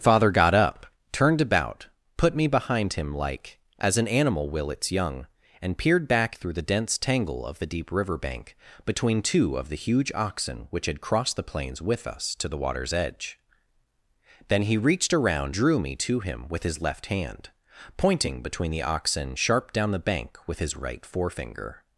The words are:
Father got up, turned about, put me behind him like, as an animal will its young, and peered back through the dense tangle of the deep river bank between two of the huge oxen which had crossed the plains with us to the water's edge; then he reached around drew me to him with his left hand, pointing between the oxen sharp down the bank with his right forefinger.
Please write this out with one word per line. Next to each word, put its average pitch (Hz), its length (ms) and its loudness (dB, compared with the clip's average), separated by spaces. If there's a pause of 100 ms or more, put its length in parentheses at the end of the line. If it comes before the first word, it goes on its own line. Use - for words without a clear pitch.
Father 110 300 8
got 87 240 6
up, 101 320 4 (240)
turned 156 300 4
about, 87 460 0 (300)
put 165 180 2
me 156 120 2
behind 120 460 0
him 73 200 -4
like, 71 460 -6 (180)
as 101 220 2
an 113 80 2
animal 104 420 2
will 73 220 -2
its - 200 -4
young, 76 360 -2 (340)
and 90 160 -2
peered 165 300 2
back 113 280 2
through - 180 -6
the 80 200 -4
dense 107 260 0
tangle 78 500 -2
of 78 120 -10
the 87 80 -2
deep 82 220 -6
river 92 280 -2
bank 65 400 -8 (280)
between 110 360 0
two 101 360 2
of 67 120 -6
the 76 80 -4
huge 127 360 0
oxen 71 560 -6
which - 180 -4
had 73 120 -4
crossed - 380 0
the 104 60 -4
plains - 380 -6
with 107 260 -2
us - 280 -8
to - 140 -6
the 78 80 -4
water's 65 340 -2
edge; - 480 -4 (1080)
then 104 140 4
he 110 140 2
reached 151 360 2
around 80 420 2
drew 131 260 4
me 67 160 -4
to 123 240 -2
him 64 300 -6
with 85 140 -4
his 80 180 -2
left 73 240 -4
hand, - 420 -4 (480)
pointing 98 460 2
between 82 300 -4
the 80 100 -2
oxen 69 540 -2
sharp - 360 0
down 107 200 0
the 92 80 0
bank 78 460 -4
with 78 140 -6
his 78 160 -2
right 65 300 -8
forefinger. 60 760 -6 (160)